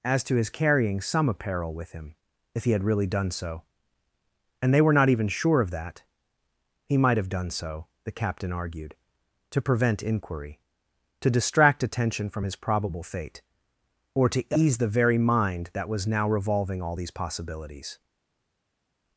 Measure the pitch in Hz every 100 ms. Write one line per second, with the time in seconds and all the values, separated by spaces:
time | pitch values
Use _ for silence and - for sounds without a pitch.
0 | 123 131 - 123 110 - 156 143 110 98
1 | - 160 147 101 104 90 82 80 82 82
2 | 78 - _ _ _ 113 120 104 98 104
3 | 98 98 95 - 87 82 _ _ _ _
4 | _ _ _ _ _ _ 131 139 156 147
5 | 135 120 107 - 165 151 95 85 85 -
6 | _ _ _ _ _ _ _ _ _ 139
7 | 131 113 95 95 90 - 82 78 - _
8 | - - 101 - 92 87 87 80 76 -
9 | _ _ _ _ _ 143 131 117 123 104
10 | 107 110 - 78 73 - _ _ _ _
11 | _ _ 135 120 - - 147 - 127 -
12 | 117 - 104 107 98 - - 107 101 85
13 | 82 92 78 - _ _ _ _ _ _
14 | _ - 123 131 - 151 160 117 113 113
15 | 120 117 117 117 98 87 85 98 90 107
16 | 104 107 107 107 101 104 98 92 85 85
17 | 87 - 87 - 82 80 76 71 - -
18 | _ _ _ _ _ _ _ _ _ _
19 | _